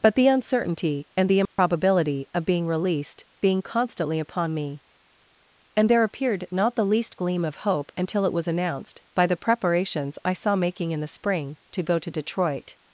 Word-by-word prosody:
But 220 -1 +6
the 260 0 +6
uncertainty, 175 - +1
and 190 0 +3
the 195 0 +6
improbability, 175 -6 +2
of 175 -2 -1
being 175 -2 +1
released, 165 -2 -2 0.2
being 190 -1 +3
constantly 185 -9 -1
upon 160 +1 -3
me, 145 -2 -6 0.9
and 215 +1 +5
there 235 -1 +6
appeared 215 -4 -1
not 200 +6 +1
the 220 -4 +2
least 220 +3 +1
gleam 180 -1 -1
of 155 -2 -5
hope 185 -9 -2
until 190 +2 0
it 185 - +1
was 170 -1 -1
announced, 170 -3 -3
by 180 -1 +4
the 180 0 +1
preparations 175 -8 +1
I 185 - +2
saw 205 +2 0
making 175 -2 -1
in 155 - -3
the 150 - -4
spring, 155 -8 -3 0.2
to 180 - -1
go 170 0 +1
to 170 +1 -7
Detroit. 155 -1 -3
180 Hz, 180 wpm, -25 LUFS, 160-195 Hz, 0.9 s, But